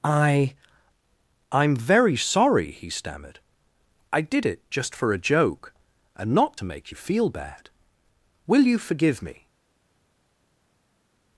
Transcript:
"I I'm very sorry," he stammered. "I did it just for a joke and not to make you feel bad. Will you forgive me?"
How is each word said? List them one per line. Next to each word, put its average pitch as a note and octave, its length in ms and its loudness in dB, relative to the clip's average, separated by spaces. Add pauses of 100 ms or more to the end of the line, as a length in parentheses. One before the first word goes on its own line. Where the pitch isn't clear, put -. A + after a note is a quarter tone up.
"I D3 520 2 (960)
I'm C#3+ 240 2
very F3+ 400 2
sorry," F3+ 560 0
he E2+ 180 -16
stammered. C#2+ 500 -12 (720)
"I D#3 80 0
did D#3+ 240 -2
it F#2+ 240 -4
just - 260 -6
for A#2 160 0
a G2 60 0
joke B2 560 0 (420)
and G#2+ 180 -4
not A#3+ 240 2
to - 80 -10
make D2+ 280 -12
you - 60 -18
feel G#3 340 -2
bad. C#2+ 400 -14 (760)
Will B3 160 4
you A#3+ 160 4
forgive D#3 440 0
me?" E2 200 -14 (2000)